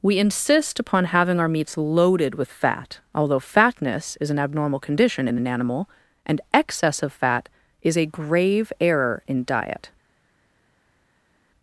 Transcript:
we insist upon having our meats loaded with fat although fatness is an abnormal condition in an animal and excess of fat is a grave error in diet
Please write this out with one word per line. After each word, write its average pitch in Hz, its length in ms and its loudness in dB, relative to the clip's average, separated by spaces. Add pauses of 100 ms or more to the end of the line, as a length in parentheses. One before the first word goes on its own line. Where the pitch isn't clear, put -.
we 196 160 4
insist 247 600 2
upon 190 260 0
having 175 340 2
our 165 80 2
meats 156 300 -2
loaded 165 580 2
with - 140 -4
fat - 500 -4 (160)
although 143 260 2
fatness 202 800 0
is 147 100 -4
an 147 80 0
abnormal 143 400 -2
condition 147 480 0
in 120 140 0
an 123 100 -2
animal 123 420 -2 (380)
and 156 140 -2 (120)
excess - 500 0
of 143 100 -6
fat 123 360 -2 (320)
is 160 160 0
a 160 100 0
grave 180 760 -2
error 143 480 0
in 131 160 -2
diet - 460 -6 (1700)